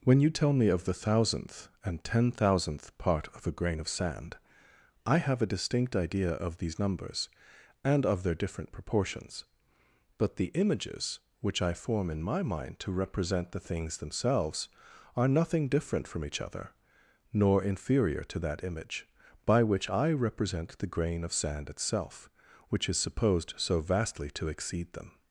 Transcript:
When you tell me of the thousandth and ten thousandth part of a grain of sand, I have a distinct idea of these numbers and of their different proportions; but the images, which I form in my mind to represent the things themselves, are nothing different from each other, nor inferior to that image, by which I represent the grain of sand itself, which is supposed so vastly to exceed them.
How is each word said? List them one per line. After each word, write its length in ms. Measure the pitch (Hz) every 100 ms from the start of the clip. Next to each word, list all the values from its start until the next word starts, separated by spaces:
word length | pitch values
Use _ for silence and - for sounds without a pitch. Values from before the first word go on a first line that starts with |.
When 160 | - 135
you 120 | 151
tell 200 | 156 147
me 160 | 139 107
of 180 | 90
the 100 | -
thousandth 720 | 90 107 110 107 64 - - - _
and 180 | 101 82
ten 280 | - 113 120
thousandth 680 | - 101 92 82 73 - -
part 300 | 95 80 -
of 100 | -
a 60 | 85
grain 280 | 78 87 80
of 80 | 78
sand, 500 | - 90 57 - - _ - - - _ _
I 120 | - 131
have 240 | 139 127
a 120 | 104
distinct 400 | 95 - 123 123
idea 360 | 101 82 98 90
of 300 | 80 87 82
these 200 | 85 80
numbers 540 | 101 92 - - - _ - - - _
and 220 | 135 143
of 180 | 101 95
their 120 | 92
different 360 | 82 98 - 78
proportions; 760 | - - 107 92 - - - - _ _ _ _ _ _ _
but 180 | 104 -
the 140 | 92
images, 680 | 160 208 131 - - - - _ _
which 220 | 104 -
I 100 | 90
form 380 | 85 - 110 90
in 100 | 78
my 220 | 85 170
mind 360 | 160 80 67 -
to 100 | -
represent 600 | 92 95 - 87 92 87
the 120 | 87
things 320 | - 85 80 -
themselves, 720 | 76 - 120 131 78 - - _ - - -
are 140 | - 131
nothing 380 | 143 170 165 139
different 400 | 139 - 82 -
from 160 | 85
each 200 | 73 -
other, 320 | - 50 - _ _ _ _ _ _
nor 300 | 107 98 98
inferior 600 | 95 95 - 135 98 71
to 140 | - 90
that 240 | 82 76
image, 460 | 92 80 - - - _ - - -
by 160 | 113
which 260 | 110 95 -
I 220 | 98 156
represent 640 | 151 113 - 104 87 82 -
the 160 | 90
grain 320 | - 85 85
of 80 | 85
sand 380 | - 78 73 73
itself, 580 | - - 107 82 - - _ _ - _
which 180 | 104 -
is 120 | 87
supposed 560 | - - 110 87 - -
so 240 | - 87
vastly 480 | 80 95 113 - 71
to 180 | - 80
exceed 460 | 73 - 87 85
them. 260 | - - _ _